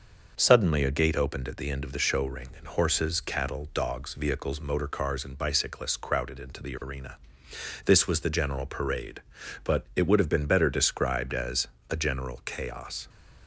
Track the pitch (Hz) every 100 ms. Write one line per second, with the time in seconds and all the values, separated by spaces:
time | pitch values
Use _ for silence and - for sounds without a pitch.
0 | - - - - - 120 92 73 67 71
1 | 80 73 69 69 64 60 71 67 67 67
2 | - 69 67 64 64 - - - 85 -
3 | 78 80 - - 69 69 73 - 64 62
4 | 65 - 73 65 69 71 73 73 71 -
5 | 69 67 67 65 76 71 - - - -
6 | - 67 62 67 65 - 76 64 67 67
7 | 65 - - - - - - - - 95
8 | - 80 82 80 71 67 67 - 67 64
9 | 53 - - - - - - 76 - -
10 | 85 101 80 78 73 90 78 67 - -
11 | 65 62 64 64 60 62 - - - 82
12 | 76 65 64 60 - - 62 60 62 -
13 | - - - -